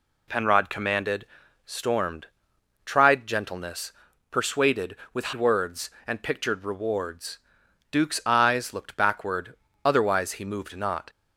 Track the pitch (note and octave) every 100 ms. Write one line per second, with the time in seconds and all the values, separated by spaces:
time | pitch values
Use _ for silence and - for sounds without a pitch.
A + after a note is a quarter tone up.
0 | _ _ _ A#2 A2 G2+ G2 - G2+ G2+
1 | G2+ G2+ - - _ _ - - B2 A#2
2 | F2+ D#2+ - _ _ _ _ _ - C#3+
3 | C#3 C#3 A2+ A2 G2+ F2+ F2 E2+ - _
4 | _ _ _ B2+ - - C#3 A#2 F#2 -
5 | - B2 - A#2+ A#2+ G#2+ F2+ F2 - -
6 | - A2+ - C#3 B2 G2+ G2 G2 A2 G2+
7 | F2 E2+ - - _ _ _ _ _ D3
8 | D#3 - A2+ A#2+ A#2+ B2 B2 G2 - -
9 | G#2 G#2 G2+ F2+ F2 - _ _ C#3+ C#3
10 | G#2 F#2+ F#2 - G2 G#2 F#2 F2+ G2+ E2+
11 | - _ _